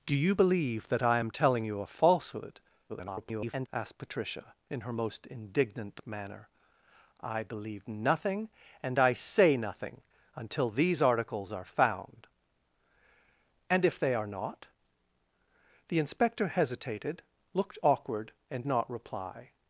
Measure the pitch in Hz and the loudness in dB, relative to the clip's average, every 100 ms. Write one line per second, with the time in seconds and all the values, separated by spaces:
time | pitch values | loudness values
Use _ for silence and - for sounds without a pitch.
0 | - 143 170 202 190 180 139 110 - 120 | 0 2 2 4 4 4 0 -4 -2 0
1 | 120 117 113 - 151 120 110 101 98 - | 2 2 0 2 2 4 -2 -4 -8 4
2 | 165 175 - 113 - - _ _ _ 107 | 4 4 0 -10 -10 -16 _ _ _ -10
3 | 92 98 - 110 110 135 131 120 107 - | -6 -8 -6 -4 -4 -4 -6 -6 -8 -12
4 | - - 107 - - _ _ 135 117 117 | -10 -8 -6 -10 -14 _ _ -8 -6 -4
5 | 113 - - 127 104 120 120 107 101 - | -4 -6 -14 -14 -2 0 0 -2 -10 -12
6 | - 104 98 101 107 _ _ _ _ - | -10 -10 -10 -14 -18 _ _ _ _ -20
7 | _ _ - 110 110 107 107 104 - 107 | _ _ -6 -6 -6 -8 -8 -10 -10 -2
8 | 120 156 202 196 220 _ - - 135 127 | 0 2 0 -4 -8 _ -20 -8 -2 4
9 | 127 123 - - 180 131 107 - - - | 4 4 2 6 6 6 -2 -6 -10 -10
10 | _ _ _ - 117 - 123 107 180 151 | _ _ _ -12 -8 -2 0 2 2 4
11 | 139 117 110 107 95 101 90 - 123 95 | 4 2 -2 -6 -6 -8 -6 2 2 2
12 | - - - _ _ _ _ _ _ _ | -10 -18 -20 _ _ _ _ _ _ _
13 | _ _ _ _ _ _ _ 185 170 - | _ _ _ _ _ _ _ 2 2 2
14 | 143 120 104 98 110 - - _ _ _ | 0 0 -2 -6 -6 -8 -20 _ _ _
15 | _ _ _ _ _ _ _ _ - 165 | _ _ _ _ _ _ _ _ -2 0
16 | 147 - 233 - 190 - 139 123 - 107 | 0 0 0 2 -2 0 0 -2 -6 -6
17 | 135 170 _ _ _ 185 196 - 254 - | -6 -8 _ _ _ -4 -4 2 2 2
18 | - 107 110 _ _ 131 127 123 - 117 | 0 -6 -6 _ _ -6 0 0 0 -8
19 | - 107 92 113 123 _ | -8 -8 -8 -12 -20 _